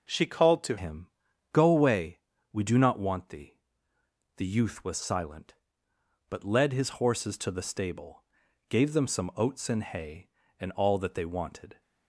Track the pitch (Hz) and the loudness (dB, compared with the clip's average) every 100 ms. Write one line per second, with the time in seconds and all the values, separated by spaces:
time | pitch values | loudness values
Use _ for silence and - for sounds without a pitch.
0 | - - 160 - 165 165 - 104 82 78 | -8 -2 -2 6 6 6 0 -6 -6 -10
1 | 90 _ _ _ _ - 165 160 143 104 | -14 _ _ _ _ 4 6 6 6 4
2 | 80 - _ _ _ 107 98 120 131 - | -2 -12 _ _ _ -4 2 4 4 2
3 | 98 92 - 73 73 _ _ _ _ _ | -4 -4 -8 -18 -18 _ _ _ _ _
4 | _ _ _ - 92 107 110 - 95 85 | _ _ _ -8 -2 0 -2 -4 -8 -8
5 | - 92 80 80 - _ _ _ _ _ | -4 -4 -4 -12 -20 _ _ _ _ _
6 | _ _ _ 95 98 113 147 131 135 - | _ _ _ -10 0 2 2 0 -4 0
7 | 123 113 104 - - 90 - - 92 82 | 0 0 -6 -6 -6 -6 -8 -6 -6 -6
8 | 80 - _ _ _ _ _ 110 147 151 | -14 -20 _ _ _ _ _ 2 2 2
9 | 127 - 90 - 123 - - 113 104 90 | 0 -2 -6 -2 -2 -2 -4 -4 -4 -10
10 | 78 82 - _ _ _ 92 95 101 101 | -10 -14 -18 _ _ _ -10 0 2 2
11 | 90 - 85 90 80 - - - _ _ | -2 -4 -6 -6 -8 -10 -20 -20 _ _